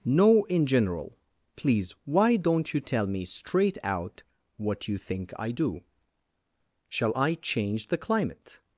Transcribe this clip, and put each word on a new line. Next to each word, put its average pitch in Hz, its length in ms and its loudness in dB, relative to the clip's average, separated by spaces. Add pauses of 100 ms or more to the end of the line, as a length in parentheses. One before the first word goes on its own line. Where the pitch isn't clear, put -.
"No 202 420 4
'in 170 200 2
general,' 104 520 0 (380)
please. 107 400 0 (100)
Why 208 300 4
don't 165 380 0
you 151 60 0
tell 113 280 -2
me 98 180 -4
straight - 580 -2
out 92 400 -4 (340)
what 104 300 -4
you 101 100 -2
think 92 400 -6
I 113 140 -4
do? 123 300 -2 (1080)
Shall - 260 -2
I 147 200 0
change 107 540 -4
the 170 80 -2
climate? - 640 -4 (160)